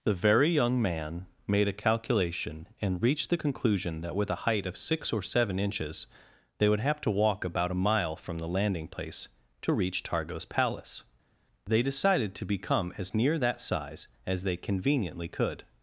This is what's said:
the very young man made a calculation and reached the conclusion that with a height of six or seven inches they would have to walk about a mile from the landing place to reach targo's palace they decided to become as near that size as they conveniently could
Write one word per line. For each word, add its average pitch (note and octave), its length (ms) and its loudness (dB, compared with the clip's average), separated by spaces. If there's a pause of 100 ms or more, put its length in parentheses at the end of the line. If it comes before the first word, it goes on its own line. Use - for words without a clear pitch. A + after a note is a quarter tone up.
the G#2 120 4
very A2+ 340 6
young B2+ 320 2
man E2+ 460 -2 (180)
made G2+ 220 4
a G2 60 -2
calculation F#2 920 0 (120)
and F#2 220 0
reached C3 280 0
the E3+ 80 2
conclusion G2+ 680 0
that E2 120 -4
with G2+ 140 0
a - 160 -4
height A2 220 0
of F#2 120 -4
six - 360 -2
or G#2 100 -2
seven G#2+ 340 0
inches F#2+ 500 -2 (500)
they G#2+ 100 4
would G#2 140 4
have C#3+ 180 0
to A#2+ 120 0
walk G2+ 340 2
about F2+ 260 -2
a F2+ 100 0
mile F#2+ 360 0
from E2+ 220 -8
the E2 80 -4
landing F2+ 420 0
place - 400 -8 (320)
to - 100 -2
reach G2 320 0
targo's E2 420 -4
palace - 580 -4 (640)
they A2 160 4
decided C3+ 520 2
to - 120 -6
become G2 500 -2
as - 180 -4
near C3+ 240 2
that B2 220 0
size D2 480 -2 (180)
as F#2 180 -2
they F2+ 120 0
conveniently F#2+ 720 -2
could E2+ 380 -4 (160)